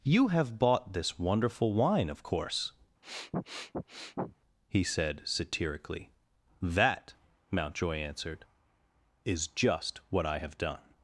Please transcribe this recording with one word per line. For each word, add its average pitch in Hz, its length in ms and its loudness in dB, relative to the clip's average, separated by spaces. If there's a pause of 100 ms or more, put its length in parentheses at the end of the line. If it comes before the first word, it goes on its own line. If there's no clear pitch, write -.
"You 220 260 6
have 143 280 2
bought 123 360 4
this 87 260 -4
wonderful 107 540 2
wine, 123 360 4
of 73 160 -10
course?" - 480 -4 (2000)
he 98 140 2
said 76 420 -2
satirically. - 880 -6 (500)
"That," 90 540 2 (380)
Mountjoy 82 460 -2
answered, 76 460 -8 (800)
"is 85 220 -2
just - 540 -2 (100)
what 90 160 0
I 76 140 -2
have 76 180 -10
done." 76 240 -4 (240)